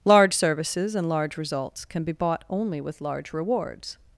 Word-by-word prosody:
Large 200 -2 +9
services 175 +5 +1
and 175 -4 0
large 155 -1 -1
results 150 -4 -5
can 170 -3 -5
be 165 - -2
bought 165 +1 -1
only 190 -6 -2
with 150 0 -9
large 145 +1 -6
rewards. 165 +11 -3
165 Hz, 175 wpm, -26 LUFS, 155-190 Hz, -, Large